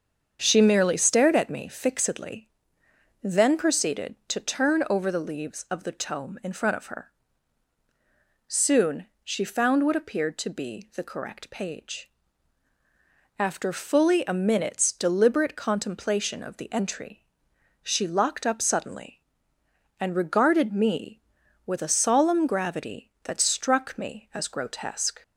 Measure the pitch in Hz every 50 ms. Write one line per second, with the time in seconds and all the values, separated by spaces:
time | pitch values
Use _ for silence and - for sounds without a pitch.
0 | _ _ _ _ _ _ _ _ - - - 220 214 214 208 196 185 175 170 -
1 | - - - 233 254 320 330 226 - - 143 139 139 - - - - 254 254 -
2 | - - - - - - - 226 _ _ _ _ _ _ _ _ _ _ _ _
3 | _ _ _ _ - 196 175 190 214 254 311 320 - 320 302 - - 160 - -
4 | 87 - - _ _ _ - 247 - - - - 262 285 311 320 302 - 202 196
5 | 180 190 180 175 156 160 156 147 151 - - - - _ 185 160 - 175 - _
6 | - - 160 143 135 139 190 - - 185 180 - - 214 - - - - - -
7 | - _ _ _ _ _ _ _ _ _ _ _ _ _ _ _ _ _ _ _
8 | _ _ _ _ _ _ _ _ _ _ - - - - 285 254 185 156 143 -
9 | 185 _ _ _ _ - - - 196 - - 240 240 247 269 285 285 294 311 320
10 | 311 - - 180 151 160 - - - 208 165 - 139 120 110 107 196 _ _ -
11 | 170 - - 151 - - - - - _ - - 196 175 156 - _ - - -
12 | - _ _ _ _ _ _ _ _ _ _ _ _ _ _ _ _ _ _ _
13 | _ _ _ _ _ _ _ - 202 190 - - - 185 180 - - - - 294
14 | 311 339 359 349 - - 185 185 185 202 220 196 165 - - - - - - _
15 | 180 175 180 196 214 240 233 302 311 - - - - 226 208 208 - 208 190 -
16 | - - 208 202 - - - - - - - - - - - 226 196 196 - -
17 | - - - _ _ _ _ _ _ _ _ _ _ _ _ _ _ - - -
18 | 202 165 165 196 214 294 302 - - 233 226 220 - - 220 170 - - - 67
19 | - - _ _ _ _ _ _ _ _ _ _ _ _ _ _ _ _ _ _
20 | 190 185 175 185 180 156 - 208 240 302 330 330 269 214 202 202 220 226 175 -
21 | - - - _ _ _ _ _ _ _ _ _ _ - 185 - 160 156 - -
22 | - 226 226 269 311 339 349 339 320 277 202 190 185 180 175 156 - 113 104 -
23 | - _ _ _ _ - - - - - - - - - 262 262 262 - - -
24 | - - - 214 _ _ - 208 - - - 147 127 120 - - - - - -
25 | - - - - _ _ _